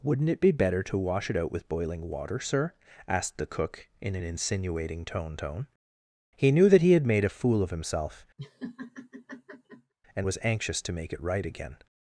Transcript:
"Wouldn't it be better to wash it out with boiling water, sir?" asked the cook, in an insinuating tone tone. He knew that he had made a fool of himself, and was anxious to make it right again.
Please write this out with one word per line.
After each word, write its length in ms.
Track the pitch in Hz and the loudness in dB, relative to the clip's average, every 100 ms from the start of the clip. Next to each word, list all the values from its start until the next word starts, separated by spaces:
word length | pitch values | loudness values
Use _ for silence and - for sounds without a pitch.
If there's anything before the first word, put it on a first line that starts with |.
"Wouldn't 260 | 143 139 156 | 0 0 0
it 120 | 165 | 4
be 100 | 190 | 4
better 300 | 147 92 90 | 4 2 2
to 160 | - 98 | -2 -2
wash 320 | 92 95 - | 0 -2 -2
it 80 | 95 | -2
out 140 | 82 | -2
with 180 | 85 _ | -4 _
boiling 400 | 82 82 85 82 | -4 -4 -6 -8
water, 300 | 73 71 113 | -8 -6 -6
sir?" 340 | - 139 160 _ _ - - | -2 -2 -2 _ _ -20 -4
asked 300 | 92 - - | -2 -2 -6
the 80 | |
cook, 420 | - - 80 - - _ | -6 -4 -6 -6 -20 _
in 140 | 98 | -8
an 80 | 92 | -6
insinuating 800 | 85 85 - 98 92 82 80 82 | -6 -6 -4 -2 -2 -4 -6 -8
tone 320 | 82 - 82 76 | -8 -6 -6 -8
tone. 320 | 73 82 143 _ _ _ _ _ _ _ | -8 -8 -10 _ _ _ _ _ _ _
He 140 | 135 | 4
knew 180 | 147 196 | 8 8
that 100 | 190 | 8
he 120 | 175 | 8
had 120 | 170 | 6
made 220 | 127 104 98 | 6 4 2
a 40 | |
fool 320 | - 123 110 | 2 2 4
of 80 | 90 | 2
himself, 540 | 85 - 82 73 - - - 139 _ 240 - - - - 254 - - - 294 _ - _ _ _ | -2 -4 -4 -4 -10 -20 -20 -20 _ -14 -12 -16 -16 -20 -20 -18 -20 -18 -20 _ -20 _ _ _
and 140 | - | -4
was 140 | 95 - | -4 -2
anxious 400 | 113 110 - - | -2 -2 -4 -6
to 120 | - | -6
make 200 | 87 80 | -8 -8
it 80 | - | -6
right 240 | 85 95 | -4 -2
again. 320 | 85 - 73 67 _ _ | -4 -8 -12 -14 _ _